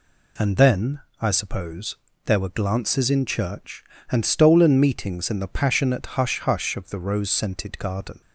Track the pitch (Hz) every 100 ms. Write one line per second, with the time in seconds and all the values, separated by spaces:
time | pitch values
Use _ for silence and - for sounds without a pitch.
0 | _ _ _ - 104 95 139 95 117 147
1 | _ _ 110 95 101 95 87 82 98 -
2 | _ _ - 101 95 - 98 113 110 -
3 | 123 139 131 - 90 101 - - _ -
4 | - 120 - - 156 170 165 135 143 127
5 | 98 90 - 104 98 - 139 - 131 127
6 | - - 127 - - 98 - - - 98
7 | 90 104 101 - 104 92 95 - 98 95
8 | - - _